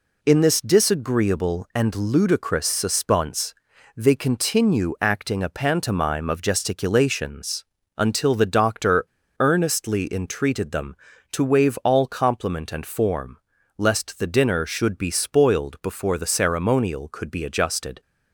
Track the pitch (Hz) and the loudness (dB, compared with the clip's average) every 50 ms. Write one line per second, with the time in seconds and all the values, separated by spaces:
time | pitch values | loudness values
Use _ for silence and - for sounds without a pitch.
0 | _ _ _ _ _ 147 151 151 160 160 - - - 110 175 214 208 - 202 151 | _ _ _ _ _ 4 4 6 6 4 2 0 0 4 4 4 4 2 -2 -2
1 | 120 123 123 120 107 101 92 78 90 87 87 87 95 _ _ 117 113 113 95 101 | -2 0 0 2 2 2 0 0 0 -2 -2 -4 -8 _ _ -2 -2 0 -2 -2
2 | 104 107 120 156 202 202 175 - - - 87 80 - - - - - 95 - - | -4 0 2 2 2 2 0 -2 0 -2 -2 -2 -2 -4 -4 -4 -4 -2 -4 -4
3 | - - 107 87 80 78 - - - - _ _ _ _ _ _ - - _ - | 0 2 0 0 0 -4 -6 -6 -8 -8 _ _ _ _ _ _ -20 -20 _ 2
4 | 110 135 139 - - 135 123 113 - - - 220 233 220 170 113 90 85 - _ | 2 2 2 4 0 -2 -2 0 -2 0 2 2 2 4 2 2 0 -2 -2 _
5 | 107 104 107 - - - 104 98 95 85 _ - 135 139 156 175 - - 101 90 | 0 0 0 -2 -4 -4 -4 -2 -4 -6 _ -4 -2 0 0 0 -2 -2 0 0
6 | 80 78 76 76 80 80 80 90 90 101 95 - - - 95 - - 92 101 120 | 0 0 0 -2 -2 -4 -4 -2 -2 -2 -2 -2 -4 -6 -6 -4 -2 2 2 2
7 | 139 135 - - - 71 71 71 73 - - - _ _ _ _ _ _ _ - | 2 2 -2 -6 -8 -10 -10 -12 -10 -10 -10 -10 _ _ _ _ _ _ _ -2
8 | 107 110 107 - - 143 127 107 110 95 92 113 110 113 110 - - 101 90 90 | -2 0 0 0 0 0 2 2 2 2 4 2 2 2 0 0 0 2 2 2
9 | - _ _ _ _ _ _ _ 131 139 165 175 170 156 - - - 110 107 101 | 0 _ _ _ _ _ _ _ 2 2 2 2 2 0 -2 -4 -2 -2 -2 -2
10 | 92 - - 95 92 - - - 139 139 123 - 95 76 - 76 71 69 69 _ | -2 -2 -4 -6 -6 -6 -4 -2 0 0 0 -2 -4 -4 -4 -6 -6 -6 -12 _
11 | - - - _ _ _ - - 139 131 139 139 143 143 123 - _ 123 131 135 | -20 -20 -20 _ _ _ -2 -2 2 4 4 4 4 4 2 0 _ 2 4 4
12 | 135 - - - 131 123 120 - - 98 90 80 78 - 82 78 76 - - - | 2 0 -2 0 0 0 0 0 -4 -4 -4 -4 -6 -8 -10 -10 -10 -8 -2 0
13 | 113 101 87 73 65 62 64 _ _ _ _ _ _ _ _ - 104 107 104 - | 0 0 0 -4 -6 -10 -16 _ _ _ _ _ _ _ _ 0 0 0 0 0
14 | - - - - 101 87 85 127 135 120 92 82 80 - - - 117 110 95 _ | -6 -8 -6 -6 -6 0 2 2 2 2 2 0 -2 -4 -4 -2 -2 -2 -2 _
15 | 95 87 - - - - - 143 143 131 101 78 71 71 - - - 95 - - | -6 -4 -4 -4 -6 2 4 4 6 6 4 2 -2 -6 -12 -10 -10 -10 -8 -4
16 | - 98 90 80 85 - - - 101 87 85 85 87 107 127 135 117 90 76 67 | -2 -2 -2 -2 -2 -4 0 0 2 0 2 0 0 2 2 2 0 -2 -4 -6
17 | 69 - - - - 76 - 87 78 69 - - 87 80 - - - 69 65 - | -10 -12 -10 -10 -10 -8 -6 -8 -8 -4 0 -2 0 0 -2 -6 -8 -10 -12 -14
18 | _ _ _ _ _ _ | _ _ _ _ _ _